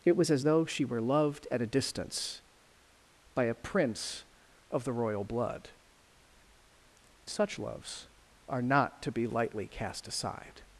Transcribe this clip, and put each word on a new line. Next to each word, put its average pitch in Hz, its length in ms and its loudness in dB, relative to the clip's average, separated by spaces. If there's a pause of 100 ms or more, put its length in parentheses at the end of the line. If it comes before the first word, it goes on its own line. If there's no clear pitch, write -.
It 175 100 8
was 170 160 4
as 139 140 4
though 160 220 6
she 151 200 0
were 120 160 -2
loved 143 500 2
at 120 100 0
a 117 40 2
distance - 760 -4 (920)
by 131 120 2
a 117 80 0
prince - 680 -2 (460)
of 127 140 -2
the 131 80 -2
royal 107 320 0
blood; 117 460 -4 (1600)
such - 300 -2
loves - 500 -10 (380)
are 127 160 -2
not 131 400 2
to 143 80 -4
be 117 160 0
lightly 107 400 -2
cast - 400 -8
aside. - 560 -8 (160)